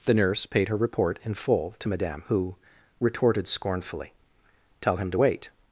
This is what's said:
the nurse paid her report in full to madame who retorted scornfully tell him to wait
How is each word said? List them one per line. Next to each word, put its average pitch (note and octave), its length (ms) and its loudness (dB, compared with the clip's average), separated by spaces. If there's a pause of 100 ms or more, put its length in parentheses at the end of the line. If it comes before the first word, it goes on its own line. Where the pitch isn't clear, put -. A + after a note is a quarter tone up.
the B2 80 4
nurse G#2 320 2
paid G2 240 0
her G#2+ 80 -2
report G2+ 460 0
in A2 100 -6
full F#2+ 460 0
to - 100 -4
madame F2 400 -4
who F#2 280 -2 (440)
retorted A2+ 460 2
scornfully F2+ 640 -4 (680)
tell F#2 160 2
him F#2 140 -4
to F#2 80 -2
wait A2+ 340 2 (220)